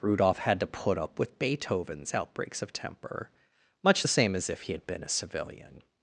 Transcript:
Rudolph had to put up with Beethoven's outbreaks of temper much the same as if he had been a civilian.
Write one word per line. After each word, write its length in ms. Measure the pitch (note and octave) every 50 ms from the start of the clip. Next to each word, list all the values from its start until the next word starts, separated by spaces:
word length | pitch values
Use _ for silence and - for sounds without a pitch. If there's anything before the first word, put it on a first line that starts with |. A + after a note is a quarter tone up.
Rudolph 380 | - G#2+ G#2+ G2 G2 F#2 F#2 -
had 200 | - - G2+ G2
to 80 | G2+
put 300 | - - - - G#2 F#2
up 220 | F2 D#2 - _ -
with 200 | C3 - _ _
Beethoven's 720 | C#3+ C3 C#3+ C#3+ - - - F#2 E2+ F2 D#2 D2 D2 - -
outbreaks 480 | A2 F2 - _ - - - - -
of 120 | G#2+ - -
temper 560 | - - - - _ - - - - - - _ _ _ _ _ _ _ _ _ _ -
much 200 | F#3+ F#3+ -
the 60 | -
same 280 | - - D3+ A#2+ G2+ F#2+
as 140 | F#2 - -
if 140 | E2 -
he 100 | - -
had 120 | F2+ D#2 _
been 160 | - F2+ E2
a 60 | - -
civilian. 760 | - - - F2+ - D#2 F2 - - - - - - C2+ _ _ _ _